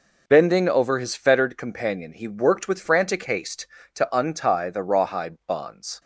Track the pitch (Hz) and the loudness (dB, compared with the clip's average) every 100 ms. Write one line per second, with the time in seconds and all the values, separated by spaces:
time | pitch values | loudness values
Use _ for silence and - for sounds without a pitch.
0 | _ _ _ 147 170 180 180 - 123 131 | _ _ _ 6 6 2 2 2 0 -2
1 | 123 - - 131 131 - 123 - 113 95 | -4 -2 2 4 2 -4 -12 -6 -4 -4
2 | 80 85 113 104 131 190 - 185 - 165 | -10 -12 -12 0 0 0 -4 -6 0 2
3 | 185 185 - 104 - - - - - - | 2 -4 -4 -6 -6 -14 -16 -20 -20 -4
4 | - 127 147 160 127 90 90 98 92 98 | 0 0 -2 -2 0 0 -2 -6 0 2
5 | 92 95 85 82 - 85 69 52 - - | 2 -2 -8 -12 -6 -6 -6 -16 -16 -16